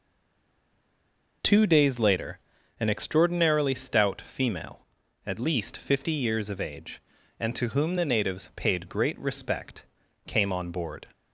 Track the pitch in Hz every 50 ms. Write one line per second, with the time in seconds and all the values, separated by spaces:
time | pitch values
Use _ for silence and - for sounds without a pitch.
0 | _ _ _ _ _ _ _ _ _ _ _ _ _ _ _ _ _ _ _ _
1 | _ _ _ _ _ _ _ _ - - 202 214 220 180 165 151 147 139 123 120
2 | 113 104 95 82 73 73 - _ _ _ _ _ _ _ _ _ 113 110 104 -
3 | - - - 156 165 170 175 175 170 160 151 151 147 139 131 - - - - 110
4 | 104 101 95 - - - - - 131 120 98 80 - - - - _ _ _ _
5 | _ _ _ _ _ 104 95 95 120 160 165 120 - - - - - - 139 -
6 | - 165 156 151 127 113 110 113 104 101 101 92 92 78 71 71 80 - - -
7 | _ _ _ _ _ _ _ _ - 113 120 - 123 117 98 135 151 165 180 175
8 | 175 147 123 110 101 95 92 90 - - _ - - 113 95 87 90 90 - 101
9 | 117 147 - - - 139 - - - - 92 65 - - - - - _ _ _
10 | _ _ _ _ _ - - 110 101 98 95 90 87 87 85 90 85 80 76 -
11 | - - _ _ _ _